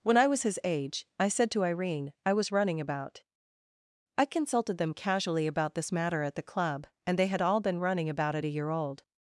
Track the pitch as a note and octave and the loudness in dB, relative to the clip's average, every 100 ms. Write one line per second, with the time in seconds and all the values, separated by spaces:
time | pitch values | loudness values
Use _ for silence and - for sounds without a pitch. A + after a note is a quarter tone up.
0 | G#3+ A#3 C#4 C#4 A3+ F#3 F3+ D#3 C#3 - | 6 6 6 4 0 -2 -2 -2 -4 -8
1 | - - G3 - A#3 G#3+ F3+ E3+ F#3 D3+ | -12 -2 0 2 0 2 0 0 -2 -2
2 | C#3+ - G3 G#3 G3 G3+ G3+ D#3+ D3 C#3 | -6 -4 0 0 2 0 2 0 -4 -6
3 | C#3 - _ _ _ _ _ _ _ _ | -8 -14 _ _ _ _ _ _ _ _
4 | _ - C#4 E4+ D4 A#3 A3+ F3 D#3+ D#3 | _ 0 2 0 0 0 0 -2 -2 -2
5 | G3+ F#3+ F#3 E3 D#3 D#3 D#3 - - E3+ | -2 0 0 0 0 0 -2 -2 -4 -2
6 | E3+ E3 D3 - - - E3+ C#3+ D3+ _ | 0 -2 -2 -4 -6 -2 -2 -4 -10 _
7 | - F3+ F#3 F#3+ F3+ G#3+ G#3 F3 F3+ F#3 | -2 2 2 2 2 2 0 0 0 0
8 | D#3 D3+ D3+ D3+ D#3 D3 D3+ D#3+ D3 C#3 | -2 -2 -2 -2 -2 -2 -2 -2 -4 -6
9 | _ _ | _ _